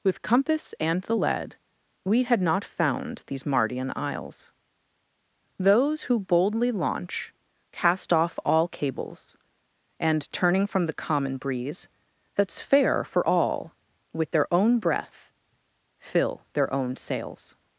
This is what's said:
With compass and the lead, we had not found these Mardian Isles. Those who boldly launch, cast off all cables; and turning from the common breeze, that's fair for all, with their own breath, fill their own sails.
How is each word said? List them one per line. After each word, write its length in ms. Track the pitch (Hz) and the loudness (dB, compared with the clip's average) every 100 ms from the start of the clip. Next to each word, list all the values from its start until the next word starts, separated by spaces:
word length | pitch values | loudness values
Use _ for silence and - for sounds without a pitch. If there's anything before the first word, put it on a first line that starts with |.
With 200 | 196 - | 0 -2
compass 500 | - 247 269 311 - - | 2 2 2 -2 -4 -4
and 240 | 160 175 | 0 0
the 120 | - | -2
lead, 420 | 226 147 131 - - _ _ _ _ 185 | -2 0 -2 -6 -14 _ _ _ _ -2
we 180 | 233 | 0
had 160 | 247 226 | 2 2
not 240 | 180 180 | 2 0
found 600 | - - 151 123 76 82 - | -2 -2 0 0 -6 -10 -8
these 180 | 135 147 | -6 0
Mardian 460 | 135 110 123 131 - | 0 0 -2 -4 -4
Isles. 560 | 143 135 - - - _ _ _ _ _ _ _ _ _ _ - | -4 -6 -8 -14 -20 _ _ _ _ _ _ _ _ _ _ 0
Those 460 | 190 214 285 311 | 4 4 4 -2
who 160 | - 233 | 0 -2
boldly 520 | 190 175 190 220 247 | 2 2 2 0 -2
launch, 600 | 214 135 87 180 - - _ _ _ _ | 0 -2 -2 -6 -8 -10 _ _ _ _
cast 420 | - 175 185 - | -2 0 0 0
off 260 | 165 170 - - | 2 2 -2 2
all 220 | 160 175 | 2 2
cables; 680 | - 139 131 - 165 - - _ _ _ _ _ _ | -2 -4 -4 -8 -10 -20 -20 _ _ _ _ _ _
and 320 | 160 156 - | 0 0 -2
turning 340 | - 180 190 202 | -2 0 2 0
from 200 | 190 165 | 0 -2
the 80 | |
common 420 | - - 151 135 135 | -4 -2 -2 0 -4
breeze, 540 | 139 127 127 175 - _ _ _ _ - | -4 -4 -6 -8 -16 _ _ _ _ -2
that's 260 | 196 - | -2 -4
fair 420 | - 285 196 107 | 2 4 4 0
for 220 | - 180 - | 0 0 2
all, 460 | 170 120 55 - _ _ _ _ | 2 2 -2 -6 _ _ _ _
with 180 | 165 160 | -4 0
their 200 | 156 - | 0 2
own 260 | 175 220 240 | 2 4 2
breath, 520 | 180 139 - - _ _ _ _ _ _ _ _ | 0 -2 -6 -20 _ _ _ _ _ _ _ _
fill 460 | - 175 123 - _ | -2 0 0 -4 _
their 180 | - 139 | -2 0
own 240 | 139 127 127 | 0 -2 -6
sails. 600 | - 127 95 - - - _ | -6 -6 -6 -12 -20 -20 _